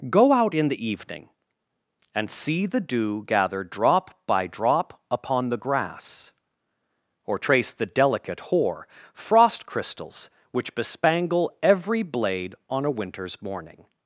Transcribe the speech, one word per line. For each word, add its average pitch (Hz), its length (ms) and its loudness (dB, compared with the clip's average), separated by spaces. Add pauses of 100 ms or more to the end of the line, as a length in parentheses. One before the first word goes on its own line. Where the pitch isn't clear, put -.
Go 240 240 6
out 226 220 2
in 151 140 2
the 117 140 -2
evening 92 460 -6 (840)
and - 160 -2
see 165 340 -4
the 226 160 -2
dew 107 460 -2
gather 98 360 0
drop 123 640 0
by 95 220 0
drop 120 520 -2 (120)
upon 127 380 -2
the 120 80 -2
grass, 107 720 -6 (920)
or 104 140 -4
trace 127 340 2
the - 140 -4
delicate 117 540 0
hoar 101 480 -2 (260)
frost - 540 4
crystals - 600 -8 (200)
which - 240 -2
bespangle 170 760 0 (100)
every 196 400 2
blade 98 540 -2 (120)
on 135 160 -2
a 147 80 0
winter's 95 520 -6
morning. 90 420 -10 (200)